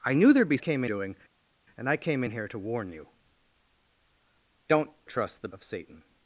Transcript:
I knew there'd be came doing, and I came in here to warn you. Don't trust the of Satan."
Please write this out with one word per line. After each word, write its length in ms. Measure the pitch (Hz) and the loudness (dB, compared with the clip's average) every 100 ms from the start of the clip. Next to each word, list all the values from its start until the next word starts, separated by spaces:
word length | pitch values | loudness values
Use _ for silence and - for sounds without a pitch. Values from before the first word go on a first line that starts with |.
I 100 | 120 | 2
knew 180 | 135 233 | 6 8
there'd 160 | 277 202 | 6 4
be 80 | 139 | 2
came 280 | - 139 | 0 -2
doing, 320 | 123 101 98 92 - _ _ _ _ - | -2 -4 -6 -10 -20 _ _ _ _ -8
and 100 | 127 | -4
I 80 | 151 | -2
came 280 | 170 139 | -2 -2
in 100 | 120 | -2
here 160 | 113 104 | -6 -8
to 100 | 110 | -8
warn 340 | 101 120 98 | -6 -6 -6
you. 160 | 80 71 _ _ _ _ _ _ _ _ _ _ _ _ _ _ _ - | -12 -20 _ _ _ _ _ _ _ _ _ _ _ _ _ _ _ 2
Don't 240 | 156 151 _ | 2 2 _
trust 380 | - - 104 - | -8 -4 -4 -8
the 60 | 98 | -14
of 100 | 98 | -14
Satan." 420 | - 98 - 80 _ _ | -10 -10 -12 -20 _ _